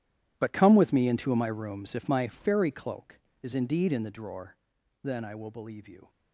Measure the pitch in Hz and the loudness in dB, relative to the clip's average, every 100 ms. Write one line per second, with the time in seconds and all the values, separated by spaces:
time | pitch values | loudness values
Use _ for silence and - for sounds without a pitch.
0 | _ _ _ _ 127 - 196 214 170 139 | _ _ _ _ -4 6 8 8 8 4
1 | 123 117 139 117 113 110 107 101 98 120 | 2 0 0 0 -2 -4 -8 -10 -8 -8
2 | - 131 120 - - 208 170 - 123 95 | -2 -2 -2 -4 -2 0 0 -4 -10 -10
3 | _ - _ _ 127 131 123 160 180 127 | _ -20 _ _ -8 -4 -2 0 0 -2
4 | 110 107 107 92 92 _ _ _ _ _ | -4 -10 -12 -12 -14 _ _ _ _ _
5 | 139 120 110 107 107 117 110 107 101 90 | -8 -8 -8 -12 -12 -12 -14 -14 -16 -20
6 | - _ _ | -20 _ _